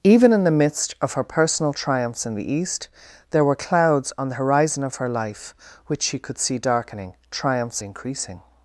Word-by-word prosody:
Even 235 +4 +9
in 205 -3 +4
the 170 - +4
midst 150 -1 +2
of 140 -3 -2
her 130 - -1
personal 160 -1 +1
triumphs 125 -5 -2
in 115 - -5
the 105 -1 -6
East, 165 +6 -2 0.4
there 155 -3 +4
were 140 0 +3
clouds 160 -4 +2
on 135 0 -4
the 130 - -7
horizon 140 +1 +2
of 135 -1 -5
her 130 - -4
life 110 -3 -6 0.3
which - - -4
she - - +1
could - - -11
see 130 - +1
darkening 115 -6 -3 0.2
triumphs 120 -5 -2
increasing. 100 -2 -8
135 Hz, 185 wpm, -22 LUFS, 120-155 Hz, 0.4 s, Even